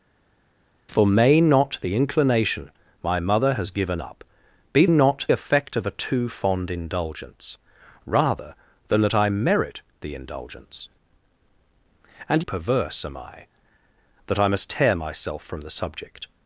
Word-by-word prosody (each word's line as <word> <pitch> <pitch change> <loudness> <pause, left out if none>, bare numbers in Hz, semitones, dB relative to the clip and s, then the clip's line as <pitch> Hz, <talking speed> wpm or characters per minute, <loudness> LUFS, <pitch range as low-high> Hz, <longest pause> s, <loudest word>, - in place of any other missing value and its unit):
For 105 - +4
may 115 +10 +6
not 140 -4 +4
the 90 +1 -3
inclination 130 - +1 0.3
my 90 +1 0
mother 105 +9 +2
has 110 - -3
given 90 -3 -3
up - - -15 0.5
be 150 +6 +7
not 140 -4 +4
effect 145 -2 +1
of 110 -4 -2
a 100 0 -5
too 120 0 -1
fond 95 -5 -2
indulgence, 85 -2 -5 0.5
rather - - 0 0.3
than 105 - +3
that 105 +1 +2
I 105 -1 +3
merit 100 +1 0 0.2
the 75 - -9
indulgence? 65 -2 -10 1.4
And 155 +2 +2
perverse 95 - -2
am - - -9
I, - - -17 0.8
that 100 - -1
I 100 0 +4
must 100 -1 +1
tear - - +3
myself 80 -2 -4
from - - -10
the - - -12
subject. - - -4
105 Hz, 135 wpm, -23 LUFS, 90-135 Hz, 1.4 s, be